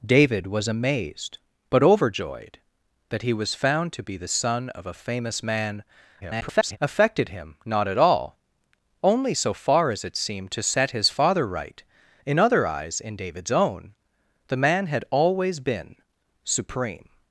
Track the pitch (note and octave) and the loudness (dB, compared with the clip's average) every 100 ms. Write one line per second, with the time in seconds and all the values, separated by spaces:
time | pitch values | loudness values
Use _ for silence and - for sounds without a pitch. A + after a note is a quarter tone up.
0 | G#2+ B2+ C#3+ G#2+ F#2 G#2 G#2+ A2+ B2+ C#3+ | 6 6 6 2 -2 -4 -2 -2 -2 -2
1 | E2 - - - _ _ _ B2+ D3 G#3 | -6 -10 -14 -14 _ _ _ 6 8 6
2 | C3 G2 D#2+ B1 - - _ _ _ _ | 4 -2 -8 -8 -14 -20 _ _ _ _
3 | _ A2+ A#2+ A2 G#2 - C3+ D3+ E3+ - | _ -4 -2 -2 -2 0 0 0 -2 -8
4 | G#2 F#2+ F2+ - A#2+ A#2+ B2+ - F#2 E2+ | -10 -10 -4 -2 0 -2 -6 -10 -12 -10
5 | - A#2+ A#2 - A2 A2 G#2+ G#2 - _ | -6 -6 -4 -6 -4 -2 -4 -6 -14 _
6 | _ _ F#2 A2 - - - - D3 - | _ _ -8 -6 0 0 0 -4 -4 2
7 | A3 - B2 F#2+ D#2 D2+ G#2+ G#2+ G2 G2 | 2 2 -4 -6 -14 -14 -4 -2 0 4
8 | E3+ G#2 B1 _ _ _ _ _ _ _ | 4 4 -2 _ _ _ _ _ _ _
9 | F#3 A#3 C4+ E3 - G2 - D3+ D#3 G#2 | 2 2 0 0 -2 -2 2 4 2 -2
10 | F#2 - - G2+ F#2+ - - C3+ C3+ A#2 | -6 -6 -6 -6 -8 -4 -2 0 0 0
11 | G2+ - D3+ F#3 A2+ E2+ D2 - _ _ | 0 2 2 2 -2 -4 -8 -14 _ _
12 | _ _ - D3 A3+ A3+ F#2+ D2 D#2+ - | _ _ -2 2 4 4 2 -2 -6 -8
13 | A2 G#2+ F#2 E2 F2+ C#3 F#3+ F2 F2 _ | -8 -8 -8 -8 -2 2 2 -2 -14 _
14 | _ _ _ _ _ C3 C#3 F3+ F#3+ C#3 | _ _ _ _ _ 0 2 2 0 -4
15 | - C3+ E3 F#3+ F#3 D#3+ B2+ G#2 D2+ - | -2 2 2 2 -2 -4 -4 -4 -6 -20
16 | _ _ _ _ - - - - A#2+ E2 | _ _ _ _ -4 -4 -4 -4 -4 -6
17 | - _ _ | -18 _ _